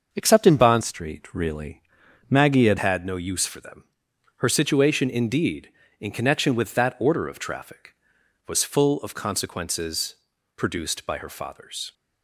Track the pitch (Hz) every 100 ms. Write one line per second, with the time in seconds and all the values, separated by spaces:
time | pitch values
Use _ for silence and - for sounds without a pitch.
0 | _ - - 220 196 143 120 117 - -
1 | 82 78 - 90 82 76 73 - _ _
2 | _ _ _ 135 147 135 113 95 98 90
3 | 90 92 90 90 - - - 73 _ _
4 | _ _ _ _ 123 - 147 143 143 147
5 | 127 120 120 135 143 73 - _ _ _
6 | 107 - 123 151 151 117 110 - 123 -
7 | 123 160 76 71 - 65 - - - _
8 | _ _ _ _ - 82 - 143 143 143
9 | 104 - 107 95 - - 85 - 82 78
10 | - - _ _ _ - 117 87 78 -
11 | - 73 76 - 69 - - - - _
12 | _ _